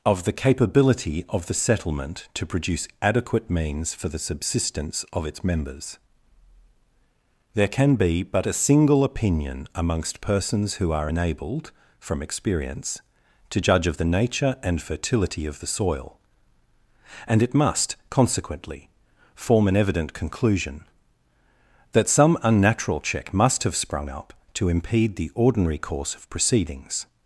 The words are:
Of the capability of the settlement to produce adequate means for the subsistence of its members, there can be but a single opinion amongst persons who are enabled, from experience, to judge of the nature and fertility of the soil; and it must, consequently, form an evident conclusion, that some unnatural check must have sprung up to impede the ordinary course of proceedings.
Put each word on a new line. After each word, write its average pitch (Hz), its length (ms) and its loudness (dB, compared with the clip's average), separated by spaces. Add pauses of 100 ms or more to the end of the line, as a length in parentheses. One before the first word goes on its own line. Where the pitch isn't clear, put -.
Of 95 200 2
the 107 100 0
capability 127 960 2
of 90 160 -4
the - 80 -6
settlement 82 800 -2
to - 140 -6
produce 85 400 -4 (160)
adequate 117 480 0
means 80 420 -2
for - 160 -6
the 76 80 -8
subsistence - 960 -6
of 80 140 -4
its - 160 -10
members, 76 560 -4 (1500)
there 104 140 2
can 135 300 4
be 90 260 2
but - 240 -2
a 98 140 -4
single 147 420 6
opinion 73 720 -2
amongst 82 440 -4
persons 101 560 -2
who 85 160 -2
are 76 200 -2
enabled, 85 640 -4 (260)
from 80 240 -6
experience, 71 760 -4 (480)
to - 100 -2
judge 92 300 4
of 82 100 0
the 82 80 0
nature 123 560 0
and 87 220 -2
fertility 85 640 -2
of 73 140 -10
the - 120 -8
soil; 80 460 -4 (1080)
and 110 140 4
it 123 140 0
must, - 400 2 (160)
consequently, - 800 -2 (420)
form 110 340 4
an 95 100 4
evident 85 360 0
conclusion, 80 680 -2 (1120)
that 185 140 4
some 156 360 6
unnatural 101 580 2
check - 320 -6
must 113 300 2
have 98 120 -2
sprung 73 360 -6
up 71 240 -14 (180)
to 90 160 0
impede 104 460 0
the 80 180 -6
ordinary 101 460 2
course - 340 -6
of - 160 -16
proceedings. 78 800 -2 (180)